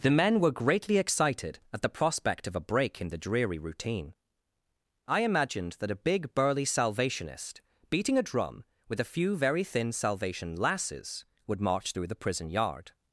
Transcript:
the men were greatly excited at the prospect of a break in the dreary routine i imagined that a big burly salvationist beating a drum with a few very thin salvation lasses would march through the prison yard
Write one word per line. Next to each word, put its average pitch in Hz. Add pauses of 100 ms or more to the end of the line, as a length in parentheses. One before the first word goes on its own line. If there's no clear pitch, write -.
the 135
men 190
were 170
greatly 170
excited 151 (120)
at -
the 113
prospect -
of 92
a 82
break 117
in 90
the 80
dreary 101
routine 82 (920)
i 165
imagined 143
that 104
a 98
big 170
burly 139
salvationist 113 (300)
beating 175
a 247
drum 80 (260)
with 110
a 120
few 185
very 147
thin 117
salvation 92
lasses 98 (200)
would 98
march 95
through 90
the 101
prison 85
yard 85 (200)